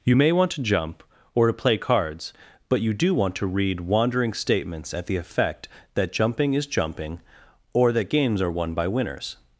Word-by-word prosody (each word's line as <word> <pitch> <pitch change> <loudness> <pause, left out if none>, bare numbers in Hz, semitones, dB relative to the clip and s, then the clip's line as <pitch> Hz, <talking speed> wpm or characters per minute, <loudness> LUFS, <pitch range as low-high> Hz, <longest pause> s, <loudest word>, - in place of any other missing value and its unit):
You 125 - +5
may 145 +5 +6
want 185 +1 +3
to 145 - -4
jump 85 -8 -1 0.3
or 115 -1 +5
to 115 - +2
play - - +2
cards; 80 +1 -1 0.4
but - - +2
you 110 -1 +1
do 180 - +2
want 95 - 0
to 100 - -2
read 95 -1 -1
wandering 115 +4 +1
statements 80 -2 -2
at 90 0 -5
the 95 - -1
effect 85 - -2 0.3
that 95 -3 -1
jumping 120 +8 +1
is 145 0 0
jumping, 80 - -3 0.5
or 120 0 +5
that 110 -5 -1
games 125 -10 +2
are 90 - 0
won 85 -1 -3
by 85 +1 -1
winners. 125 +6 -3
105 Hz, 195 wpm, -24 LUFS, 85-125 Hz, 0.5 s, may